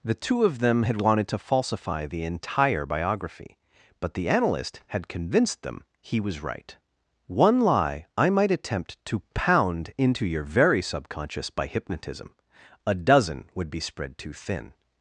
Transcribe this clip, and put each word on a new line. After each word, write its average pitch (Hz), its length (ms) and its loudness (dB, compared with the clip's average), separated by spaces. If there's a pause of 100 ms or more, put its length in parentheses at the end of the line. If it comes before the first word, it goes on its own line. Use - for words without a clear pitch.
The 113 120 0
two 240 280 0
of 156 160 2
them 120 240 4
had 107 200 0
wanted 107 260 4
to 107 100 -2
falsify 85 680 -2
the 82 180 -6
entire 87 640 0
biography, 85 720 -4 (420)
but 90 140 -6
the 90 160 -2
analyst 160 580 0
had 95 200 -4
convinced 107 540 0
them 60 220 -10 (160)
he - 200 -2
was 92 220 -4
right. - 340 -10 (500)
"One 190 340 4
lie 85 460 2 (100)
I 170 140 4
might 196 200 4
attempt - 560 -4
to 107 160 -4 (120)
pound 92 640 0
into 127 260 2
your 80 200 -2
very 107 380 4
subconscious - 680 -8
by 71 160 -4
hypnotism; - 680 -8 (520)
a 104 80 2
dozen 87 600 2
would 85 160 -4
be 82 100 -6
spread 67 380 -10
too 78 140 -10
thin. 69 400 -8 (280)